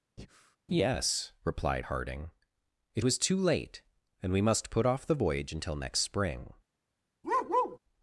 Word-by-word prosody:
"Yes," - - +2
replied 65 -2 -2
Harding, 75 +5 -6 0.6
"it 115 +3 -1
was 130 0 +4
too 185 - +4
late, 175 -8 0 0.4
and 95 -1 -2
we 95 - +4
must 110 +1 +3
put 115 +2 +2
off 130 +1 +1
the 165 - +3
voyage 75 - -1
until 80 -1 -5
next 65 -3 -2
spring." 100 0 -1
100 Hz, 125 wpm, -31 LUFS, -, 0.6 s, was